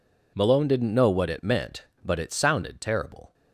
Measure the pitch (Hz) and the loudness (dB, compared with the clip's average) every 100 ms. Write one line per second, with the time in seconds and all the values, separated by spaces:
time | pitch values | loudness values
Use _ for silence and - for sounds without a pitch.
0 | _ _ _ - 107 135 147 131 117 113 | _ _ _ 0 4 4 4 0 2 4
1 | 120 92 85 78 98 117 64 - _ _ | 4 4 -2 -4 -2 -2 -2 -14 _ _
2 | 90 85 80 - 143 139 - - - 110 | -4 -4 -4 0 0 0 -4 -10 -4 -4
3 | - - - _ _ | -4 -14 -20 _ _